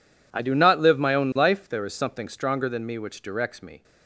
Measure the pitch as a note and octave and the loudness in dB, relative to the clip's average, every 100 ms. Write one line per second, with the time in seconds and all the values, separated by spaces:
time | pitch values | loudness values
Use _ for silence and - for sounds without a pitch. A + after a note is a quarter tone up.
0 | _ _ _ A2+ B2 C3+ F3 D#3+ D#3+ C#3+ | _ _ _ -6 -2 4 4 6 4 4
1 | C#3 C#3 C3+ C3+ D#3+ G3 _ A2+ G2+ - | 2 2 0 2 2 2 _ -8 -8 -6
2 | C3 - G#2 - C3+ C3+ C3 A#2 A2+ A#2 | -6 -6 -12 -6 -4 -2 -4 -6 -8 -8
3 | G#2+ - G#2 G#2 A#2+ - E2+ D2 _ _ | -10 -12 -10 -6 -6 -8 -20 -20 _ _